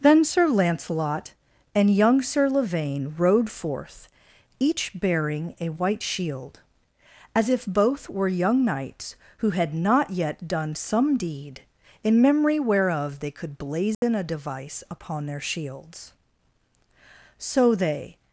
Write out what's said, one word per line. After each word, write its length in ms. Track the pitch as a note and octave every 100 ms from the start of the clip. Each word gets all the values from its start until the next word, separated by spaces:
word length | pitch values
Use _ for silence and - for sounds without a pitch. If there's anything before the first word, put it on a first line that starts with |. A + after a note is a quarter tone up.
Then 240 | C#4+ D#4
Sir 220 | D#4 - E4+
Lancelot 840 | A3 F3 E3 - D#3+ D3+ D3+ - _ _ _ _
and 180 | G#3 G3+
young 300 | G3 G#3+ C4+
Sir 260 | C4 C#4+ C#4
Lavaine 640 | C4+ A3+ E3+ D3 C#3+ C#3 D#3
rode 320 | F3 G#3+ A3
forth, 580 | - D#3+ C#3 C#3+ - - _ _ _ _ _
each 340 | C#4+ E4 -
bearing 600 | F3 G3 E3 D3+ D3+ E3+ -
a 80 | E3
white 360 | D#3+ F3+ G#3+
shield, 580 | - - F3 C3 C3+ - _ _ _ _ _ - -
as 140 | A3 A3+
if 180 | B3+ -
both 420 | F#3 G#3+ C#4 -
were 200 | F#3+ F#3+
young 360 | F3+ F3+ B3+
knights 520 | A#3+ C#3 C3+ - - - - _
who 120 | G#3+
had 240 | F3+ E3
not 360 | D#3+ F#3 B3+ -
yet 360 | F3+ D#3 - E3
done 300 | E3 D#3 D3+
some 400 | - A3 C#4+ C#4
deed, 460 | F3 C#3 C#3+ C3 _ _ _ _
in 180 | G#3+ A3+
memory 380 | C4 D4 D4+ D4+
whereof 580 | B3 G3+ F#3+ D#3+ C#3+ C#3
they 140 | D3
could 260 | - D#3 C#3+
blazon 560 | C#3+ D#3 G#3 G#3+ A#3+
a 80 | A3
device 600 | E3 D#3+ C#3+ C3+ C3+ - -
upon 380 | E3+ - D3+ D3
their 140 | C#3+
shields. 720 | - F3 C#3+ C3+ D#3 - - _ _ _ _ _ _ _ _ _ - - - _
So 360 | - C4+ A#3+
they 440 | G#3 F3 C#3+ A#2+ - _